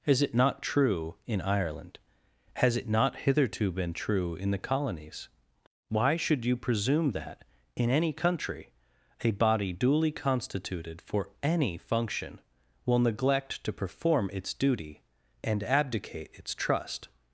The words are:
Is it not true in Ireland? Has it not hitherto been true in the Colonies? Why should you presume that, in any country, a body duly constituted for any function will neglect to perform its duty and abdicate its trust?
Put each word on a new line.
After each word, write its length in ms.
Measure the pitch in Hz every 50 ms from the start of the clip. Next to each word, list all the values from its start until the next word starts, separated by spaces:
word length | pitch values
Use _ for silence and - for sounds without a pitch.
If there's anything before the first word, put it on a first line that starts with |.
| _
Is 160 | - 139 123
it 120 | 143 - -
not 300 | 120 127 135 - - -
true 520 | - - 143 139 123 98 85 80 80 - _ _
in 140 | - 113 95
Ireland? 580 | 82 95 101 101 92 80 76 76 80 85 - - _ _ _ _ _ _ _ _ _ _ _
Has 200 | - 127 123 117
it 120 | 120 - 110
not 280 | 107 110 123 135 -
hitherto 540 | - - 139 135 151 139 110 - - 107 95
been 220 | 85 92 87 85 85
true 420 | - - - 104 95 90 85 85
in 160 | 85 98 101
the 60 | 101
Colonies? 720 | 95 - - 135 139 147 123 92 78 76 78 - - - - _ _ _ _ _ _ _ _ _ _ _ _
Why 260 | 107 107 117 135 160
should 280 | 170 - - 156 127 113
you 140 | 123 123
presume 540 | 120 - - 117 104 101 120 143 160 165 139
that, 320 | 95 85 82 78 - _ - _ _ _ _ _ _
in 140 | - 120 117
any 220 | 127 151 170 160
country, 640 | 151 - - 175 180 156 - - 76 - - - _ _ _ _ _ _ _ _ _ _ -
a 80 | 117
body 400 | 104 101 117 110 113 107 101 92
duly 400 | 87 - 123 127 147 156 160 156
constituted 920 | 156 - - 135 131 123 - - - 95 - - 92 85 80 82 82 -
for 300 | _ - - 104 95 - _ _ -
any 340 | 147 170 170 147 98 85
function 640 | 85 - - 117 117 117 110 - - 80 73 80 - _ _ _ _ _ _ _ _ _
will 140 | 123 123 120
neglect 640 | 123 120 110 107 131 135 135 135 135 - - - -
to 80 | - 98
perform 560 | - 98 90 - _ - 165 165 131 101 95
its 220 | 98 98 - - -
duty 480 | _ 139 139 127 92 80 78 78 - _ _ _ _ _ _ _ _ -
and 200 | 113 107 104 98
abdicate 680 | 101 131 143 151 131 117 104 - - - 80 76 - -
its 220 | - - - -
trust? 540 | - - - 139 90 - - - - - - _ _ _ _